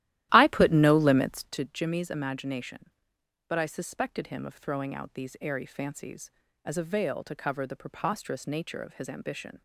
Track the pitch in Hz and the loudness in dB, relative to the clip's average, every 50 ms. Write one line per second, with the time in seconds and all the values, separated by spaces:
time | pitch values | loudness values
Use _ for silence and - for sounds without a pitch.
0 | _ _ _ _ _ _ - 226 277 311 - - 202 - 165 151 151 147 151 156 | _ _ _ _ _ _ 8 8 8 8 6 6 6 8 8 8 8 8 8 8
1 | 156 143 135 131 127 - - - - _ - - 139 - - - 165 165 170 170 | 8 6 6 6 4 0 -6 -12 -14 _ -8 -8 -8 -8 -6 -6 -4 -4 -4 -4
2 | 175 170 - 151 139 135 135 131 - 135 135 127 - - - - - _ _ _ | -4 -6 -6 -6 -6 -6 -8 -6 -6 -6 -6 -6 -8 -10 -16 -18 -20 _ _ _
3 | _ _ _ _ _ _ _ _ _ _ 170 165 160 156 - - 175 - - - | _ _ _ _ _ _ _ _ _ _ -2 -2 -2 -2 -4 -8 -10 -10 -6 -6
4 | 262 254 _ - 147 - 139 135 135 139 - - - - 143 139 139 135 135 - | -6 -6 _ -10 -8 -8 -10 -10 -10 -10 -12 -10 -6 -6 -4 -4 -4 -6 -8 -10
5 | 143 - _ - 131 127 - - - 156 143 131 - - - - 139 147 - - | -10 -12 _ -12 -12 -12 -12 -10 -8 -6 -6 -6 -8 -10 -10 -8 -8 -8 -8 -10
6 | - - - - - - _ _ _ _ _ _ _ - 147 175 165 165 196 214 | -14 -14 -14 -14 -18 -20 _ _ _ _ _ _ _ -6 -6 -6 -4 -2 -2 -2
7 | 196 143 120 - - - 151 - - 147 135 143 135 127 135 _ - - - - | 0 -2 -4 -6 -8 -10 -12 -6 -4 -4 -4 -4 -6 -8 -8 _ -12 -16 -10 -4
8 | - 165 214 - - - 127 - - - 147 160 165 - - - - - - - | -4 -4 -4 -4 -6 -8 -8 -8 -6 -6 -6 -6 -6 -8 -8 -10 -10 -12 -10 -12
9 | 135 127 139 - - 151 143 - - - - - | -10 -10 -10 -10 -8 -8 -8 -8 -10 -14 -16 -16